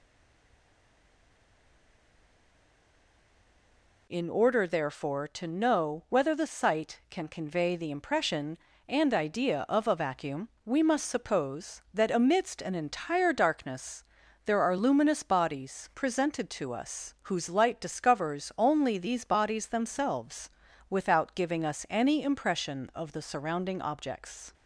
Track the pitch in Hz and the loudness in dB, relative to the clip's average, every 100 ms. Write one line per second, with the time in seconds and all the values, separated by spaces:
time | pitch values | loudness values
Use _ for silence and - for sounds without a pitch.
0 | _ _ _ _ _ _ _ _ _ _ | _ _ _ _ _ _ _ _ _ _
1 | _ _ _ _ _ _ _ _ _ _ | _ _ _ _ _ _ _ _ _ _
2 | _ _ _ _ _ _ _ _ _ _ | _ _ _ _ _ _ _ _ _ _
3 | _ _ _ _ _ _ _ _ _ _ | _ _ _ _ _ _ _ _ _ _
4 | _ 175 170 190 240 247 180 170 147 - | _ -4 -2 4 4 4 2 0 0 -2
5 | 151 139 147 - 170 170 240 208 156 156 | -4 -4 -6 -8 -8 0 2 4 2 -4
6 | _ 247 285 302 311 - 226 160 151 - | _ 2 2 0 -4 0 0 0 -4 -16
7 | _ - 156 - 151 175 175 175 160 143 | _ -10 -8 -8 -4 0 0 0 -6 -8
8 | - 302 - 156 147 165 _ _ - 269 | -2 -2 0 -2 -4 -8 _ _ -4 2
9 | 302 202 156 180 262 147 - 196 220 170 | 2 2 0 0 0 0 0 0 2 0
10 | 143 131 143 139 226 _ - 277 320 302 | -2 -4 -8 -6 -8 _ -2 2 4 2
11 | - 247 - 196 139 143 - - _ 190 | 0 -6 0 0 0 -6 -12 -18 _ 0
12 | 220 233 247 370 370 - - 180 147 - | 2 4 4 4 0 -8 -4 -4 -4 -8
13 | - 349 359 262 175 151 143 131 - - | -2 2 2 4 2 2 -8 -10 -12 -16
14 | _ _ _ _ - 208 165 185 247 277 | _ _ _ _ 0 2 4 4 4 6
15 | 302 294 - 185 165 143 135 - - - | 4 2 2 2 2 -2 -10 -14 -18 -4
16 | 269 240 285 277 202 - 135 120 - - | -2 2 0 0 -8 -6 -6 -6 -8 -12
17 | - _ - 180 - 185 233 214 175 - | -14 _ -4 -4 0 4 4 2 -10 0
18 | 247 220 160 143 - - 233 311 269 196 | 2 4 2 -4 -8 2 4 4 2 0
19 | 185 247 - 196 214 220 - 226 226 - | -2 -4 0 0 0 -2 -2 -4 -2 -2
20 | 277 131 117 - - _ _ - _ 190 | -2 -2 -6 -14 -16 _ _ -20 _ -2
21 | 190 165 - - 170 165 156 147 - 208 | 4 4 2 -4 -2 0 -2 -4 -4 0
22 | 254 302 277 277 202 170 - 135 120 - | 2 2 0 -2 -2 -2 -4 -8 -8 -10
23 | 160 156 - 151 151 170 185 185 147 151 | -8 -8 -8 -6 -4 -2 -2 -4 -6 -6
24 | 135 - - - - _ | -8 -10 -12 -18 -20 _